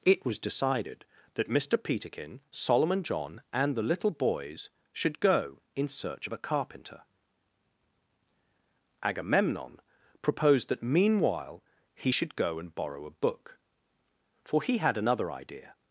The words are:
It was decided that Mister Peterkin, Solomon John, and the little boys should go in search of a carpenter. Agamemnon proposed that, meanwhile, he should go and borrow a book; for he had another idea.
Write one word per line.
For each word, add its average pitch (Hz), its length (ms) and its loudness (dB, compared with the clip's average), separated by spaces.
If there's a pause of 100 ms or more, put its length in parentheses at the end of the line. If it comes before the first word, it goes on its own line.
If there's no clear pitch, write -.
It 190 220 4
was 117 140 0
decided 107 640 -2 (300)
that - 120 -2
Mister 143 300 2
Peterkin, 107 640 -6 (100)
Solomon 165 540 2
John, 80 400 -6 (100)
and 139 220 0
the 113 80 0
little 170 260 0
boys 82 640 -4 (200)
should - 280 -2
go 104 400 2 (160)
in 139 120 -2
search - 400 -6
of 101 60 -8
a 110 120 -8
carpenter. - 580 -6 (2000)
Agamemnon 95 760 -2 (400)
proposed 143 480 4
that, - 140 -2
meanwhile, 123 760 2 (320)
he 127 200 0
should - 240 -2
go 85 240 0
and 85 160 -10
borrow 73 320 -6
a 76 100 -16
book; - 400 -2 (880)
for 156 160 2
he 247 160 0
had 139 220 2
another 107 320 2
idea. 67 420 -12 (180)